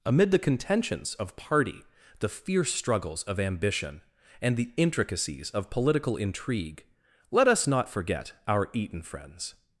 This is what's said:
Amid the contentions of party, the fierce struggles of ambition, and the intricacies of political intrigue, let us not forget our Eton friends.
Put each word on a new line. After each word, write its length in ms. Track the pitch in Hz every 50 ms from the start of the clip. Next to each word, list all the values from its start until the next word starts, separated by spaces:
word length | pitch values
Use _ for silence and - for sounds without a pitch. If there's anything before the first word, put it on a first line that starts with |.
| _
Amid 260 | - 123 156 202 196
the 80 | 190 180
contentions 720 | - 156 135 120 - - 196 226 226 - 92 76 - - -
of 200 | - 104 92 -
party, 480 | - - - 156 151 139 - - - - - _ _ - - - -
the 100 | - 104
fierce 440 | - - _ - 185 185 156 - -
struggles 480 | - - - 113 101 - 82 78 - -
of 160 | - 98 98
ambition, 600 | 98 95 95 85 98 104 - - - 73 73 76 _ _ _ _ _ _ - -
and 160 | - 123 120
the 140 | 117 120 120 -
intricacies 760 | - 165 170 156 - 101 - 98 87 - - 73 67 73 -
of 180 | - 104 95 -
political 480 | - 123 123 143 151 147 - 131 110
intrigue, 680 | - 104 98 - - - - 123 107 82 78 78 - - _ _ _ _ _ _ _ _ _
let 180 | - 226 262
us 200 | 254 233 - -
not 200 | 143 139 127 120
forget 460 | - - 104 87 85 87 71 - - - _ _
our 220 | - 104 104 98 - -
Eton 300 | 117 107 - - 82 82
friends. 520 | - - 71 71 69 78 90 - - - _ _ _ _ _